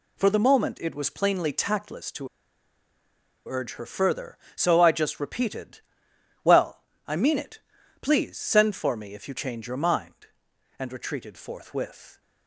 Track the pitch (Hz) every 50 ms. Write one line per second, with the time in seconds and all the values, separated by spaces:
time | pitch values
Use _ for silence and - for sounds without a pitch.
0 | _ _ _ _ - 196 190 214 208 262 277 247 180 175 - - 160 165 139 147
1 | 143 - _ - 202 202 196 185 170 151 139 - - 190 214 196 - - - 87
2 | - - _ - 139 127 _ _ _ _ _ _ _ _ _ _ _ _ _ _
3 | _ _ _ _ _ _ _ _ _ 117 131 131 127 - - - 117 - - -
4 | 190 185 160 95 85 82 - _ _ - - - - 180 170 170 175 165 156 -
5 | 156 143 - - 147 - - - 247 214 - 101 85 - - - _ _ _ _
6 | _ _ _ _ _ _ _ _ _ 165 175 147 110 95 - _ _ _ _ _
7 | _ - 151 165 214 294 320 220 - - - - _ _ _ _ _ _ _ _
8 | - 269 302 247 139 90 - - - - - 214 214 214 196 - - 143 123 107
9 | 107 101 101 101 - - 135 - - 135 120 117 107 117 123 135 156 175 160 110
10 | 87 - _ _ - _ _ _ _ _ _ _ _ _ _ _ 131 123 127 120
11 | - - 151 127 - 110 92 - - - 104 87 - - - 139 120 - - -
12 | - - - _ _ _ _ _ _